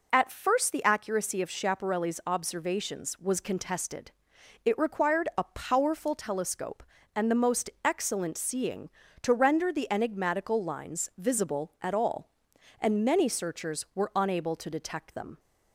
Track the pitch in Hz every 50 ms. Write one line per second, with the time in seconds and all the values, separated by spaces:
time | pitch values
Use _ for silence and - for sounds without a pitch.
0 | _ _ - 262 254 - - - - 381 440 494 - - - 285 - 214 208 214
1 | - - 220 214 202 - - 190 180 170 - - - 196 190 - 196 190 185 175
2 | 170 170 165 - _ - 180 180 165 - - 170 160 175 185 208 - - 147 -
3 | - - - _ 170 190 190 185 - - 190 180 - - 180 170 - - - -
4 | - - _ _ _ _ _ - - - - _ _ 233 226 - 302 311 - -
5 | 302 294 311 330 339 - - - 180 _ _ - - - 254 262 277 302 320 -
6 | - 302 302 - - 220 196 190 180 - - - - - - _ - _ _ _
7 | _ _ _ 214 214 226 233 240 240 247 247 - - - _ _ - 302 339 -
8 | - - 233 196 180 165 160 - - - - 254 247 165 98 95 - - _ -
9 | - - _ - - - 240 226 262 269 302 320 359 359 302 302 220 - 208 202
10 | 226 233 208 190 190 175 175 196 - - 226 226 190 165 143 135 139 - 151 170
11 | - - _ - 180 240 262 208 202 147 147 143 151 - _ _ - 185 190 208
12 | 233 - - - - _ _ _ _ _ _ _ _ - - _ - 226 214 208
13 | 214 247 311 392 330 - - - 180 170 160 - - 160 156 151 - _ _ 190
14 | 202 - _ 196 196 196 185 170 156 165 160 - - 165 151 156 - - - 135
15 | _ - _ - - - - _ _ _ _ _ _ _